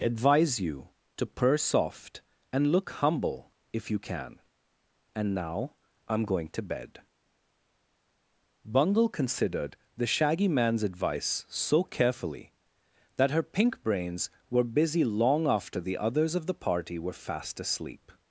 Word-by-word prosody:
Advise 135 +3 +4
you 75 -8 -5 0.3
to - - -2
purr 130 +4 +3
soft - - 0 0.3
and 145 +2 +3
look 185 +3 +2
humble 150 +1 -1 0.2
if 110 -1 -5
you 105 - 0
can. 80 -10 -8 0.7
And 105 -2 -1
now 95 - -4 0.3
I'm 110 0 0
going 90 -6 -1
to - - -6
bed." - - -8 1.6
Bungle 190 - +4
considered 135 - -2 0.2
the 120 0 -1
Shaggy 160 +9 +3
Man's 115 - +2
advice 95 -4 -1
so 155 +4 +2
carefully 120 - -1 0.7
that 135 +1 +5
her 160 +3 +2
pink 225 +9 +1
brains 90 -5 -1 0.2
were 125 0 +4
busy 155 +7 +2
long 120 +8 +3
after 105 -8 0
the 95 +1 -4
others 150 +9 +1
of 180 -3 -2
the 185 - -1
party 85 - -2
were 90 +2 -5
fast - - -7
asleep. - - -4
120 Hz, 135 wpm, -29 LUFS, 95-150 Hz, 1.6 s, that